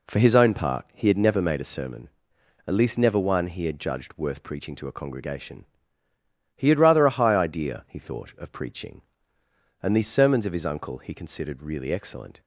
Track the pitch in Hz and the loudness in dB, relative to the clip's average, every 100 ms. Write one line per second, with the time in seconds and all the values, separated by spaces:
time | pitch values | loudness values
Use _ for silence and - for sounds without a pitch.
0 | - 104 120 120 120 98 76 64 - - | -2 4 6 6 4 2 -2 -4 -8 0
1 | 107 95 107 104 87 73 69 - 65 58 | 2 4 2 2 0 -2 -4 -6 -8 -10
2 | 60 _ _ _ _ _ - 98 117 120 | -18 _ _ _ _ _ -4 0 0 2
3 | 117 104 95 95 87 87 82 73 - 65 | 2 2 2 0 -2 -4 -4 -4 -6 -6
4 | 65 - 73 69 - 73 - 69 67 - | -8 -6 -6 -6 -10 -10 -10 -10 -10 -8
5 | 71 67 71 69 - 57 - _ _ _ | -10 -8 -8 -10 -12 -16 -20 _ _ _
6 | _ _ _ _ _ _ 135 151 160 156 | _ _ _ _ _ _ 2 6 6 6
7 | 143 123 117 101 85 80 73 60 - 73 | 4 4 4 4 2 -2 -4 -6 -12 -14
8 | - 60 - - - - 64 - - - | -10 -10 -10 -14 -14 -10 -10 -10 -14 -16
9 | _ _ _ _ _ _ _ _ 95 110 | _ _ _ _ _ _ _ _ 0 2
10 | 107 - 139 131 104 85 80 73 - 65 | 2 4 4 4 0 -4 -4 -6 -8 -10
11 | - 80 82 - 76 67 76 76 65 90 | -12 -12 -10 -8 -8 -8 -8 -6 -4 -4
12 | - 65 50 - | -6 -12 -14 -18